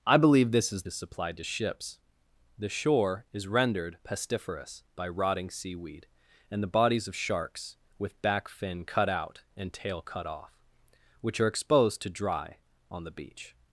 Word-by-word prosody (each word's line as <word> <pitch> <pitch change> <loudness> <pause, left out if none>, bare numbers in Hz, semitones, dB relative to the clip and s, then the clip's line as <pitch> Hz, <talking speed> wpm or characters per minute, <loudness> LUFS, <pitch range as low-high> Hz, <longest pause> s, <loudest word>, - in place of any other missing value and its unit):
I 150 - +9
believe 140 -6 +8
this 115 -2 +4
is 95 -3 -5
is 90 - -9
supplied 85 -1 -6
to 80 - -10
ships. - - -4 0.6
The 105 -1 -4
shore 105 -6 +2
is 100 -1 -6
rendered 100 -7 +1
pestiferous - - -5
by 90 0 -5
rotting 95 0 -1
seaweed, 90 -1 -10 0.4
and 105 0 -3
the 100 -3 -4
bodies 115 -1 +5
of 95 - -9
sharks, - - -3 0.2
with 100 0 -6
back 100 -1 +2
fin 90 -3 -7
cut - - +2
out - - -3
and 95 -2 -8
tail - - -6
cut - - -8
off, - - -11 0.6
which 115 0 -2
are 110 - +6
exposed 110 -3 +4
to 100 - -4
dry 85 - -4 0.3
on 85 -1 -9
the 80 - -11
beach. - - -14
100 Hz, 165 wpm, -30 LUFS, 90-110 Hz, 0.6 s, I